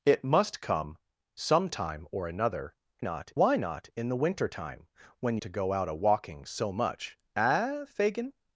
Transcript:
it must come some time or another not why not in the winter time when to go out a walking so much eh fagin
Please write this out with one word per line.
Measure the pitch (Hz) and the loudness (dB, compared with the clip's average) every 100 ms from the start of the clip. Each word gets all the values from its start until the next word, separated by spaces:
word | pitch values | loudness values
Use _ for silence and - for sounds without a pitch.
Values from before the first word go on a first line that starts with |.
it | - 139 | 6 4
must | 131 160 214 - | 6 4 4 -4
come | - 85 76 78 _ _ _ | -2 -2 -2 -10 _ _ _
some | - - 156 190 | -10 2 4 4
time | - 85 78 76 | -4 -6 -6 -8
or | 101 85 | -6 -4
another | 90 113 87 67 _ _ _ | 0 0 -2 -8 _ _ _
not | 101 78 - - | -6 -6 -6 2
why | 208 269 | 4 4
not | 92 76 - | -2 -6 -8
in | - 120 | -6 -2
the | 127 | 0
winter | 156 190 113 | 0 0 -4
time | - 78 64 - _ - _ | -2 -10 -10 -18 _ -20 _
when | 123 113 | -2 -2
to | 101 | -4
go | 98 95 | -4 0
out | 98 90 | 0 -2
a | 78 | 0
walking | 104 104 - 73 69 | 4 2 0 -14 -12
so | - 107 | -4 -4
much | 95 110 - - - _ 104 | 0 -2 -4 -14 -16 _ 0
eh | 117 160 240 294 277 | 2 2 0 -6 -8
fagin | - 208 208 254 _ _ | 0 0 0 -8 _ _